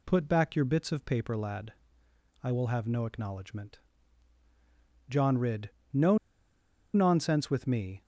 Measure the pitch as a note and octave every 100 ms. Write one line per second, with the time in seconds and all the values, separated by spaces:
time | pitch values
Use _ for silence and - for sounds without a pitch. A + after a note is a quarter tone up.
0 | - F#3 D3 E3 D#3+ D#3 C3 D#3+ - D3
1 | - A#2+ A2 A2+ G#2 G2+ A2 - _ _
2 | _ _ _ _ B2+ B2 B2 A#2+ A2+ A#2+
3 | A2+ - G#2 G2 F#2+ G#2+ G2 - _ _
4 | _ _ _ _ _ _ _ _ _ _
5 | - C#3 C3+ B2+ A#2+ A2 G#2+ _ _ C3+
6 | E3 G#3+ _ _ _ _ _ _ _ G3+
7 | F#3 E3+ - D3+ - C3+ - A#2+ F#2+ G2